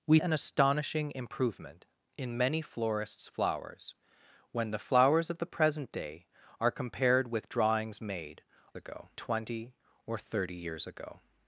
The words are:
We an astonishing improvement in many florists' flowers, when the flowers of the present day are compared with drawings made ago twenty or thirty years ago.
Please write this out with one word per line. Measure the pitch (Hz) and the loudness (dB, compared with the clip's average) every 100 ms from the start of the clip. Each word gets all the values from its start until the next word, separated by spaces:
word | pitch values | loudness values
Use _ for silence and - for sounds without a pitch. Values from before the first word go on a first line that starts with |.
| - | 6
We | 156 | 6
an | 165 | 6
astonishing | 156 - - 139 143 143 156 147 | 0 0 4 4 4 -2 -4 -4
improvement | - 120 - 127 - 73 82 - _ _ - | -6 -8 -2 -2 -2 -14 -16 -20 _ _ -8
in | 123 120 | -6 0
many | 127 160 | 0 0
florists' | 156 - 113 107 104 - - | -6 -2 0 0 -4 -6 -8
flowers, | - 95 76 78 - - - _ _ - - _ | 0 0 0 -6 -8 -10 -10 _ _ -20 -20 _
when | 117 110 | -4 -2
the | 104 | -4
flowers | - 127 135 160 165 | 2 6 6 4 0
of | 170 | -4
the | - | -6
present | - 156 151 135 | 2 2 2 -6
day | 95 76 80 _ _ - - | -6 -8 -10 _ _ -20 0
are | 117 | 0
compared | - 123 - 131 127 123 | 0 -8 0 4 4 2
with | 113 - | -4 -2
drawings | 120 110 110 110 107 | 2 2 2 -2 -6
made | 107 92 78 76 _ _ _ | -6 -6 -8 -14 _ _ _
ago | 92 - - - | -14 -12 -12 -14
twenty | - - 110 113 113 117 _ _ _ - | -14 -4 -2 -2 -6 -6 _ _ _ -6
or | 113 | -6
thirty | - 110 90 90 | -2 -2 -2 -4
years | 85 80 - | -6 -6 -8
ago. | - - 82 _ _ | -8 -12 -12 _ _